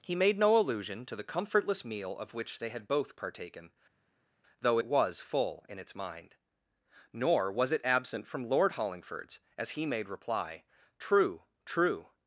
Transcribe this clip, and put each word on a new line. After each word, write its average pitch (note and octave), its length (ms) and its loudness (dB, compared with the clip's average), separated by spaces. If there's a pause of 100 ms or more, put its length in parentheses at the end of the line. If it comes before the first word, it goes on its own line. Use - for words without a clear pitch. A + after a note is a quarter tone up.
He F3 120 -4
made F#3+ 220 4
no G#3+ 200 6
allusion A2+ 480 -2
to A#2 100 -10
the G#2 80 -8
comfortless G3 640 0
meal G2+ 320 -6
of - 160 -10
which A#2 260 -8
they A#2 100 -6
had A2 180 -10
both C#3 280 0
partaken, E2+ 560 -10 (880)
though A#2+ 180 4
it A#2 100 2
was A#2 360 2
full G2 480 -2
in G2 100 -10
its - 160 -14
mind. E2+ 420 -10 (760)
Nor A#2 380 2
was B2+ 220 2
it - 120 0
absent B2+ 420 0
from B2+ 220 -6
Lord D#3+ 240 4
Hollingford's F2+ 680 -6 (160)
as A2+ 140 -4
he D#3 160 -6
made A2 220 -2
reply, F#2 560 -6 (340)
"True, D#3 440 4 (220)
true. D3+ 420 0 (200)